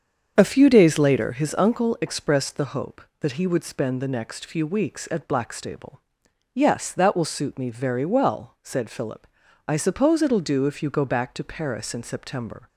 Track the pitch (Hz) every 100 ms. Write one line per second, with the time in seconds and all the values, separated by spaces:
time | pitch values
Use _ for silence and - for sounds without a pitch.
0 | _ _ _ - 196 - 277 247 165 151
1 | 143 131 - 123 151 - 196 240 233 226
2 | 160 - - 143 - - 143 135 - -
3 | - _ 156 127 185 170 - - 135 127
4 | 135 127 110 - - 165 156 208 156 -
5 | - 165 - 135 113 - - - - -
6 | _ _ _ _ _ 247 285 - - -
7 | 190 180 160 - 143 - 127 117 131 123
8 | 151 247 185 107 123 _ - 139 107 -
9 | 110 - _ _ _ _ - 151 202 -
10 | 277 330 302 226 151 135 143 - 147 151
11 | 131 127 123 - 151 - 151 117 - 120
12 | - 131 - 131 110 - -